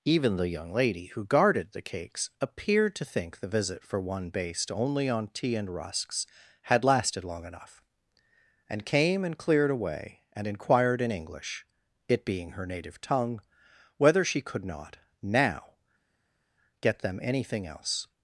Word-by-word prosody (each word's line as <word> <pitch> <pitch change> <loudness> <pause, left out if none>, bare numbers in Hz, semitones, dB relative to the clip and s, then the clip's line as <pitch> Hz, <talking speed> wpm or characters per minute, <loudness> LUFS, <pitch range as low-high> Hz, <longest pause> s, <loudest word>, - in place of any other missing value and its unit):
Even 145 - +4
the 90 -1 0
young 85 0 -8
lady 110 -8 +1
who 105 +3 -8
guarded - - +5
the - - -9
cakes - - -5
appeared 210 -1 +2
to 150 - -5
think 85 -10 -5
the - - -7
visit 100 -3 -2
for 100 - -3
one 95 -2 -6
based 85 -1 -2
only 140 +5 0
on 110 -4 -1
tea 115 +3 -3
and 105 -3 -4
rusks 90 - -3 0.4
had 120 -1 +4
lasted 130 -7 +4
long 85 -2 -9
enough, 90 +1 -17 0.8
and 105 0 -7
came 170 +7 +4
and 165 -3 -4
cleared 145 -3 +4
away 125 -6 -5
and 105 0 -7
inquired 125 +4 +3
in 120 -1 +1
English, 85 -7 -8 0.4
it 120 - +2
being 90 -5 -4
her 95 - -8
native 90 -2 -10
tongue, 120 -5 -1 0.6
whether 155 +6 +7
she 150 -4 +1
could 110 - -7
not, 80 -6 -10 0.3
now, - - +2 1.1
get - - +3
them 95 +2 -5
anything 125 -6 -2
else. 75 - -3
110 Hz, 160 wpm, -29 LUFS, 90-135 Hz, 1.1 s, whether